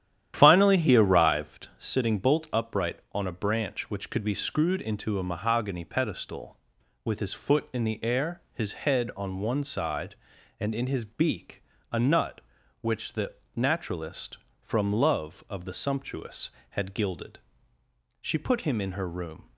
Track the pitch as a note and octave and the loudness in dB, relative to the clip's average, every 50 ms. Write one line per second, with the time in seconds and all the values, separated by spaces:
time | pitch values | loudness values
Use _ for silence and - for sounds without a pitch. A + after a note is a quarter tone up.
0 | _ _ _ _ _ _ - - D3+ D3 E3+ F#3+ G3+ G3+ G3 F3+ D#3 C#3+ B2+ A#2 | _ _ _ _ _ _ 4 6 8 8 10 8 6 6 4 4 6 6 8 8
1 | G#2 F#2+ F#2 F2 E2 D#2 D2+ D2+ D2+ - - - - - - _ - - - C3+ | 8 8 6 6 6 6 2 0 -4 -8 -14 -20 -20 -20 -16 _ -6 -2 0 0
2 | A#2 A#2 G#2+ G2 - B2+ D3 D#3+ D#3 - - A2+ A2+ - - G2+ F2+ F2 - - | 2 0 -2 2 2 2 2 2 0 -2 -2 -2 -2 -2 -2 -2 -2 -2 -4 -8
3 | _ _ - G#2 G2 F#2 F2 - - G2+ A2 A2+ G#2+ - - - - - G#2+ F#2+ | _ _ -6 -4 -4 -4 -4 -2 -2 0 0 0 -2 -4 -6 -10 -8 -6 -6 -8
4 | - - - A#2+ G2+ G#2+ G2 - - - - D3 D#3 F3 F#3+ F3+ - A2 G#2+ G#2 | -6 -4 -4 -2 -2 0 -2 -2 -4 -2 0 0 2 2 0 -2 -2 -4 -4 -4
5 | - A2 G#2 G2 F2+ F#2 F2 E2+ F#2+ A2+ A#2 A#2+ A2 G2+ F2+ F2 E2+ _ - C3 | -2 -2 -2 -2 -2 -2 -4 -2 -2 0 0 0 -2 -4 -6 -6 -8 _ -4 -2
6 | C3 A2 F2+ - - - F2 C#2+ A#1 A#1+ - _ _ _ _ _ _ _ _ _ | -2 -2 -4 -8 -10 -8 -8 -10 -10 -12 -18 _ _ _ _ _ _ _ _ _
7 | _ A2+ G#2+ - G#2+ F#2+ - - - - D3 D3+ D3+ - - B2 A#2 A2 A2 - | _ -4 -2 -2 -4 -6 -6 -8 2 2 2 2 2 -2 -4 -2 -2 -2 -2 -2
8 | - A#2 B2 B2+ D3 E3+ F3 - _ _ _ - A2 G#2 - - - D#3 C3+ B2+ | -2 -2 -2 -2 -2 -4 -8 -12 _ _ _ -4 -4 -4 -4 -2 0 0 0 0
9 | A#2+ A2 - - G2+ F#2+ F#2+ F#2+ G2+ A2+ B2+ D3 C#3 - - G2 E2+ D#2+ D2+ D2 | 0 -4 -6 -6 -6 -4 -4 -2 -2 -2 -2 -2 -2 -2 -4 -2 -2 -2 -2 -4
10 | E2+ F#2 - _ _ _ - - - _ _ _ G#2 G#2+ A2 A2+ B2 C3 C#3 B2 | -6 -8 -12 _ _ _ -20 -20 -20 _ _ _ -4 -2 -2 -2 -2 -2 -2 -4
11 | A2 G#2 _ - F3 E3 A2 E2+ - - - - _ _ _ _ _ _ - A#2 | -4 -8 _ 0 0 0 0 -4 -8 -18 -20 -20 _ _ _ _ _ _ 0 2
12 | A#2+ C3+ D#3+ E3 G#2 C#2+ - - _ _ _ _ _ _ _ _ - A2+ A2+ - | 2 4 4 2 0 -2 -8 -16 _ _ _ _ _ _ _ _ -2 -2 -2 -2
13 | - - - A2 G2+ F#2+ - _ _ _ _ A#2 B2 C#3 D#3+ E3+ - - G2 E2 | -4 -6 -4 -4 -4 -4 -6 _ _ _ _ -2 0 0 0 -2 -4 -6 -6 -6
14 | D#2+ D#2+ D#2+ - - - - - _ _ _ _ _ - - A2 G2+ G2+ G2+ A2 | -6 -8 -8 -8 -10 -10 -10 -16 _ _ _ _ _ 0 0 2 2 2 2 2
15 | C3+ D#3+ C3+ F2+ D#2 D#2 - - - _ G#2 F#2 F2+ F#2+ - - - D3 C#3 C3+ | 2 2 2 0 -4 -8 -12 -18 -12 _ -8 -8 -6 -6 -6 -4 -2 -2 -2 -4
16 | - - - - - - - - - - _ - _ _ - G#2 G2 F#2+ - - | -6 -8 -10 -10 -10 -6 -4 -4 -4 -4 _ -18 _ _ -4 -4 -4 -4 -2 -2
17 | G#2 F#2+ F2+ D#2+ - - - - _ _ _ _ _ _ _ _ _ _ _ _ | -2 0 -2 -6 -10 -14 -14 -20 _ _ _ _ _ _ _ _ _ _ _ _
18 | _ _ _ _ - - - D3+ - - B3+ - - D#3+ B2 G#2+ G2 G2 F2+ G2+ | _ _ _ _ -6 -4 -4 -4 0 0 -2 0 0 -2 0 0 0 -2 -2 -2
19 | F#2+ F2 E2 F2+ F2 D#2+ D#2 D#2 - _ _ | -4 -4 -4 -4 -6 -6 -8 -14 -18 _ _